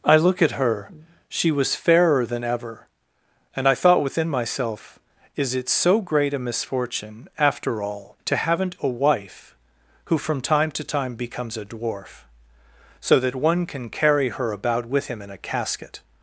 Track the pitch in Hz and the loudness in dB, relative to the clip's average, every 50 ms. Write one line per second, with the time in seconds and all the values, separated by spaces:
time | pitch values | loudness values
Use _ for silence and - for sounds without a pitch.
0 | - - 156 156 160 180 180 - 170 139 110 110 135 120 110 104 101 - 175 156 | 6 6 6 6 6 2 4 4 2 2 2 0 0 0 0 -2 -4 -12 -18 -20
1 | 156 _ _ _ _ _ - - - 165 151 143 135 - - - - - 165 170 | -20 _ _ _ _ _ -6 -2 0 0 2 2 0 0 -2 -2 2 4 4 6
2 | 175 170 147 131 120 110 120 120 123 120 120 117 120 117 113 - - _ _ _ | 6 4 4 2 2 -2 -4 -4 -2 -2 -4 -4 -4 -10 -14 -14 -20 _ _ _
3 | _ _ _ _ _ _ _ _ _ _ _ 135 131 135 131 - - 180 180 170 | _ _ _ _ _ _ _ _ _ _ _ 0 2 2 2 6 4 4 4 6
4 | 147 135 - 170 160 165 151 127 117 - - - 127 113 110 - - - - _ | 2 0 -2 -2 -2 0 -2 -2 -2 -2 -4 -4 -4 -4 -4 -8 -12 -20 -20 _
5 | _ _ _ _ _ _ _ - 139 123 123 127 127 - - - - 175 190 226 | _ _ _ _ _ _ _ -4 -2 -2 -2 -2 0 0 0 2 4 4 2 2
6 | 190 - 156 147 143 143 139 131 123 123 117 - - - 135 127 123 120 - - | 0 0 0 2 2 2 0 -2 -4 -2 -4 -4 -4 -2 -2 -2 -2 -2 -4 -8
7 | 113 107 107 110 131 - _ - 151 143 - - - 139 120 107 101 101 104 101 | -8 -10 -14 -16 -18 -18 _ 2 2 2 2 0 -4 -4 -2 -2 -4 -4 -4 -6
8 | 101 - - _ _ - 147 - - 160 170 170 190 185 - _ - 135 123 117 | -10 -16 -20 _ _ -2 -2 -2 2 0 0 0 0 -4 -4 _ -4 -4 0 2
9 | 135 151 135 104 101 98 - - - - _ _ _ _ _ _ _ _ _ _ | 2 2 2 2 -2 -12 -18 -20 -20 -20 _ _ _ _ _ _ _ _ _ _
10 | _ - 170 143 - - 156 135 - - 156 147 156 156 - - 147 - - 147 | _ -2 -2 0 0 -2 -4 -4 0 0 2 2 2 0 -2 -6 -6 -2 -2 -2
11 | 131 127 120 113 123 120 - - 123 113 - 113 104 101 117 107 117 117 104 98 | -2 -4 -4 -6 -8 -8 -6 -8 -8 -6 -6 -8 -8 -10 -10 -6 -4 -4 -4 -6
12 | 95 - - - - _ _ _ _ _ _ _ _ _ _ _ - - _ _ | -10 -16 -20 -20 -20 _ _ _ _ _ _ _ _ _ _ _ -20 -20 _ _
13 | - - 151 135 123 127 123 131 139 160 170 180 175 165 - 135 123 110 - - | 4 4 4 6 6 0 -2 2 2 2 2 2 -2 -2 -6 -10 -10 -10 -4 2
14 | - 151 147 143 139 120 107 - 127 113 107 101 - 120 117 123 117 117 131 143 | 2 4 4 4 0 -2 -2 -2 -2 -2 -2 -2 -2 0 0 0 -2 0 -2 -2
15 | - - 123 107 101 101 98 - - - - 123 110 - - - - - - - | -2 -2 -10 -10 -8 -12 -14 -14 -8 -4 -4 -2 -2 -4 -6 -8 -8 -16 -16 -20
16 | _ _ _ _ | _ _ _ _